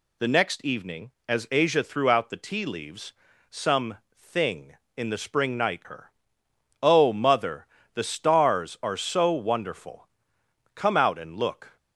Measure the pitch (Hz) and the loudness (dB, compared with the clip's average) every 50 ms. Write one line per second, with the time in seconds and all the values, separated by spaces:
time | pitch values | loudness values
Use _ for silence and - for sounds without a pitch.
0 | _ _ _ _ 117 117 131 170 196 - - - - 143 127 110 92 92 85 80 | _ _ _ _ -2 2 4 4 2 2 -4 -8 -4 -6 -4 -4 -6 -10 -12 -12
1 | 101 123 _ _ _ - 120 117 113 - 135 143 165 165 139 151 123 - - 143 | -12 -18 _ _ _ -4 -4 -4 -2 -2 0 0 0 2 0 -2 -2 -2 -4 0
2 | 139 127 120 117 117 _ 101 92 - - 202 214 208 151 95 85 76 73 85 107 | 4 4 4 4 2 _ -12 -14 -10 -8 -8 -6 -6 -6 -8 -8 -10 -14 -14 -16
3 | - - _ _ _ _ _ _ _ _ - - - 160 143 135 123 113 107 - | -16 -18 _ _ _ _ _ _ _ _ -14 -4 0 0 2 2 0 -4 -10 -14
4 | _ _ _ _ _ - - 175 165 120 92 73 69 67 71 _ _ _ _ - | _ _ _ _ _ -6 -2 0 0 0 -2 -6 -12 -20 -20 _ _ _ _ -6
5 | 120 113 110 101 - - - 147 139 131 123 120 120 107 90 87 _ - 71 - | -4 -4 -4 -6 -6 -4 -2 -2 -2 0 -2 -2 -2 -2 -4 -6 _ -18 -18 -18
6 | - _ _ _ _ _ _ _ _ _ _ _ _ _ _ _ - 151 170 165 | -20 _ _ _ _ _ _ _ _ _ _ _ _ _ _ _ 2 6 6 6
7 | 151 127 107 104 117 135 139 120 - 87 78 71 - _ _ _ _ _ _ 117 | 6 4 2 2 4 4 4 4 2 -6 -6 -8 -14 _ _ _ _ _ _ -6
8 | 113 - - - - 156 160 165 151 135 104 90 82 80 - _ - 107 98 92 | -6 -6 -8 -2 0 4 4 4 4 4 2 0 -4 -8 -12 _ -6 -4 -4 -4
9 | - - - 185 170 175 170 147 101 107 117 117 104 92 82 - - - - - | -6 -4 0 2 2 2 0 0 0 0 -2 -2 -2 -8 -10 -12 -14 -18 -18 -18
10 | _ _ _ _ _ _ _ _ _ _ _ _ _ _ _ - - 208 208 156 | _ _ _ _ _ _ _ _ _ _ _ _ _ _ _ -2 -2 2 4 4
11 | 135 110 85 82 82 80 82 101 120 95 - _ - - _ _ _ _ _ | 4 2 2 -2 -10 -12 -6 -4 -4 -4 -4 _ -20 -20 _ _ _ _ _